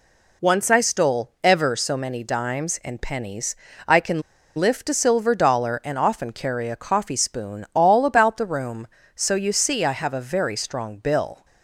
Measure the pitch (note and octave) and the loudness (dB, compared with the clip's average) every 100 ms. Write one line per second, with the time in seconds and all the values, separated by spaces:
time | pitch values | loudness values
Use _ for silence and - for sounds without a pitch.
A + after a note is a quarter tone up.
0 | _ _ _ _ F3+ F#3 - A#3 A#3 - | _ _ _ _ 0 2 4 4 4 2
1 | D3+ A#2+ A2+ _ F3+ F3+ D3 A#2 - C3+ | 0 0 -6 _ 4 4 2 -2 -4 -4
2 | C3 B2 A2+ A#2+ A#2+ C3 E3 - C#3+ A#2+ | -4 -8 -4 -4 -2 -4 -4 -6 -8 -8
3 | - C3+ G#2 G2+ - - - - - E3+ | -8 -6 -8 -8 -8 -10 -18 -16 2 4
4 | - E3 - _ _ D3+ F#3+ B3+ - D4 | 4 -4 -6 _ _ 0 0 0 -4 0
5 | B3+ A#3 G#3+ A3 D3+ B2 A#2+ A#2+ D3 C3+ | 2 2 2 4 4 4 0 -4 -4 0
6 | E3 A3 A#2+ - C3+ B2 A#2 A#2 - G3 | 0 0 -10 -6 -4 -4 -6 -8 -2 -2
7 | - B2 - B2+ G2+ G#2 G#2 D#3+ F3 A3 | -2 -4 -4 -4 -8 -10 -4 4 6 6
8 | C#4 A#3 A3 A3+ G#3 D3 B2 A2+ A#2 _ | 4 4 4 0 -6 -4 -6 -8 -14 _
9 | _ - - G3 G3 G3+ - C4 D3+ B2+ | _ -8 -2 0 0 0 0 0 0 -2
10 | D3+ C3 B2+ F3+ D3 G#2+ - C3 A2 G#2 | -4 -6 -4 -2 -2 -4 -6 -6 -8 -6
11 | C#3+ C#3+ D2+ - _ _ | 0 0 -2 -8 _ _